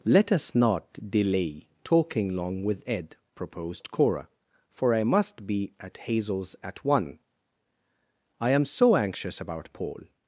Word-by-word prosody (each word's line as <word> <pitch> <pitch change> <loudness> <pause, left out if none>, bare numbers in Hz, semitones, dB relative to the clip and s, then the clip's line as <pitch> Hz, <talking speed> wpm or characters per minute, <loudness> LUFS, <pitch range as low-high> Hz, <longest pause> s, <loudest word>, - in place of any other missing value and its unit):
"Let 205 +4 +6
us 175 -11 +2
not 115 -8 +2
delay 95 -7 0 0.2
talking 125 - +2
long 90 +1 -4
with 105 -1 -1
Ed," 100 -10 -5 0.2
proposed 85 0 -8
Cora, - - +1 0.4
"for 120 -3 +2
I 110 - +2
must 150 - +1
be 100 -1 -3
at 95 - -13
Hazel's 100 -5 -2
at - - -11
one - - +1 1.2
I 120 +2 +1
am 140 +2 +5
so 235 - +6
anxious 100 - -1
about 80 -2 -8
Paul." - - -8
105 Hz, 140 wpm, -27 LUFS, 95-125 Hz, 1.2 s, Let